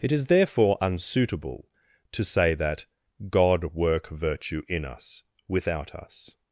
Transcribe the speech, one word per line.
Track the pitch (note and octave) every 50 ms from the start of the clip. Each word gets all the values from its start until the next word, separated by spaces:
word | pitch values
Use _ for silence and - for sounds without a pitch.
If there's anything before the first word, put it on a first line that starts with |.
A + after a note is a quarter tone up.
It | - B2+
is | D3 D3 C3+
therefore | - F3+ F#3 G3 - - B2 A2 G2 G2+ -
unsuitable | F#2+ F#2+ F#2 E2+ - - - B2+ B2+ - G2+ D#2 D#2+ C#2 B1 - - _ _ _ _ _ _ _ _ _
to | - - G#2
say | - - G2 F2 E2+ E2
that | D2+ D#2+ D2+ D2+ - - _ _ _ _ _ _ _ G2 F#2+
"God | - F#2+ F2+ F2+ F#2 F2 E2+ D#2 D#2+
work | D#2+ E2+ E2 D#2+ D#2+ - -
virtue | D#2+ D2+ E2 D#2 D2+ - - - D#2+ D#2 - -
in | F2+ E2 D2
us, | C2 A#1+ - - - - - _ _ _ _ _ -
without | F#2 F#2 - - E2 D2+ C#2+ - -
us." | - - _ - - - - - _ _ _